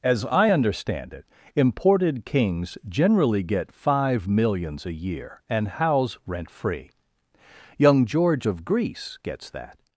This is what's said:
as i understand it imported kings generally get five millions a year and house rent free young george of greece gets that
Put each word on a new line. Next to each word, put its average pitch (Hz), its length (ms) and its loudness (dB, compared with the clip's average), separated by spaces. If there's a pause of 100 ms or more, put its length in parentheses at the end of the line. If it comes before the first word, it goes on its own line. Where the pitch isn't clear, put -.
as 123 220 0
i 190 260 2
understand 101 640 -2
it 67 140 -18 (300)
imported 151 680 2
kings 92 540 -2 (100)
generally 127 560 2
get 87 280 -2
five 135 560 0
millions 98 580 0
a 87 80 -6
year 80 560 -8
and 107 180 -2
house 139 580 0
rent 87 240 -6
free 85 400 -6 (880)
young 139 280 6
george 156 420 0
of 87 180 -2
greece - 600 -4
gets - 260 -10
that 62 280 -12 (200)